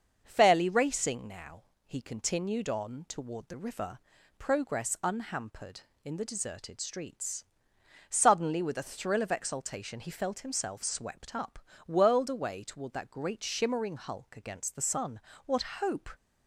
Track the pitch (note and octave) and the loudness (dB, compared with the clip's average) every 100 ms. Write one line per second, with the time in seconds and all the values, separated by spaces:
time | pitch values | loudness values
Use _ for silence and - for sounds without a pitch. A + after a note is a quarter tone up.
0 | _ _ - - G#3 E3+ F3+ G#3 C#4 - | _ _ -6 8 10 10 6 4 4 2
1 | D#3 A#2+ A#2+ F#2+ C#3+ E3+ _ _ _ C#3 | -2 -2 -8 -12 -14 -18 _ _ _ -10
2 | - A2+ - F3 F#3 A3+ F#3+ A2 G#2 B2+ | -6 -6 0 0 0 -2 -2 -2 -4 -8
3 | F3 - B2 A#2 - B2+ G#3+ - F#2 A2 | -10 -10 -8 -10 -10 -10 -8 -6 -8 -8
4 | _ _ _ _ - C#4+ C4+ B2 A2+ - | _ _ _ _ 0 2 2 -2 -2 -2
5 | F3+ G#3+ A3 D#3 A2 - F#2+ F#2 - _ | -2 -2 -4 -6 -8 -12 -12 -14 -20 _
6 | C#3+ E3 A3+ G#3+ A2 F2 - - - F#3 | -8 -6 -6 -4 -6 -6 -12 -10 -8 -8
7 | C#3+ - - - - _ _ _ _ - | -10 -8 -8 -8 -12 _ _ _ _ -20
8 | - - A#3+ F#3+ D#3+ D#3+ E3+ C3+ C3+ - | -4 8 8 8 4 0 0 -2 -6 -6
9 | F#3 G#3 G#3 F3+ - C3+ - G2+ G2+ A2+ | 0 2 2 -2 -2 -6 -6 -10 -8 -8
10 | E3 - F#3 G#3 C4 C4+ G2 G2 - - | -10 -4 -4 -4 -6 -4 -4 -6 -6 -6
11 | A3 - - A#3 - - - - - E3 | -8 -10 -8 -6 -6 -10 -18 -20 -2 6
12 | G3+ B3 C4+ B3+ B2+ F#2+ - D3 C3+ C3 | 8 6 2 -2 -4 -4 -10 -10 -8 -6
13 | - C3+ D#3+ A3 - - A#3 B3 G#3+ D#3+ | -8 -6 -6 -4 -6 0 2 2 -4 -6
14 | - G2+ - - G#2+ G2 - - - - | -8 -8 -10 -14 -12 -8 -8 -4 -2 0
15 | A3 A2 - - - B3+ - - G4 G#3 | -4 -8 -16 -18 -2 0 0 -2 -2 -2
16 | - - _ _ | -6 -16 _ _